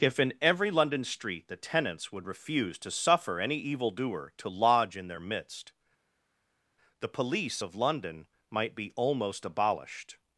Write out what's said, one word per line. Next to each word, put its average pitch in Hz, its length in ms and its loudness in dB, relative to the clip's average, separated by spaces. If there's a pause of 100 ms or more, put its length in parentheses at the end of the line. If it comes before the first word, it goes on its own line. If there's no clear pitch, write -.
If 135 180 4
in 131 220 2
every 180 300 4
London 147 320 4
street - 440 -6
the 92 80 -8
tenants 107 560 -2
would 92 160 -8
refuse 98 540 -2
to - 120 -8
suffer 135 500 2
any 135 160 0
evildoer 123 800 -4
to - 120 -8
lodge 110 480 4
in 90 120 -10
their 85 100 -8
midst, 90 540 -8 (1300)
the 110 60 -6
police 131 540 -2
of 95 160 -6
London 101 520 -2 (220)
might 110 280 -2
be 104 180 -8
almost 120 500 0
abolished. 90 760 -2 (180)